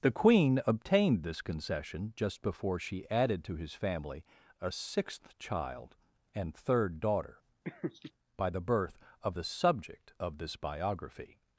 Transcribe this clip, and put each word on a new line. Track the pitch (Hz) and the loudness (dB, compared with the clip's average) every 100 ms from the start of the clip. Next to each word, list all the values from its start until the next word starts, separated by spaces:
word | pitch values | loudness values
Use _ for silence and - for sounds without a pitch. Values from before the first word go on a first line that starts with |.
The | 135 | 4
queen | - 220 233 143 131 | 6 8 8 8 6
obtained | - 110 - 196 202 107 | 4 0 4 4 6 2
this | 80 80 | 0 -6
concession | - 82 - 76 - 87 104 | -4 -6 -2 -4 -4 -6 -8
just | - 104 - | -2 -4 -2
before | 104 - 98 90 | -6 -2 -4 -2
she | - 92 - | -4 -8 -2
added | 113 127 95 | 0 2 0
to | - 82 | -4 -6
his | 82 | -8
family | - 101 85 73 71 - - _ _ | -4 -4 -2 -6 -10 -14 -20 _ _
a | 90 | -6
sixth | - - 208 190 - - - | -6 -4 -4 -4 -10 -18 -18
child | - 90 - 62 58 _ _ _ _ | -6 -4 -4 -8 -14 _ _ _ _
and | 107 87 | -6 -6
third | - - 123 101 80 | -6 0 2 2 -2
daughter, | 107 101 - - _ _ - - - - - _ _ - | 0 0 -2 -16 _ _ -12 -8 -8 -8 -20 _ _ -4
by | 95 | -2
the | 90 | -2
birth | 87 117 90 - - - | 0 0 0 -8 -20 -6
of | 104 | -6
the | 87 | -4
subject | 82 - 175 131 - - - _ | -8 2 2 2 -6 -18 -20 _
of | 90 78 | -8 -6
this | 85 - | -10 -6
biography. | 73 76 95 92 73 - - - _ | -6 -2 -2 -4 -8 -14 -16 -18 _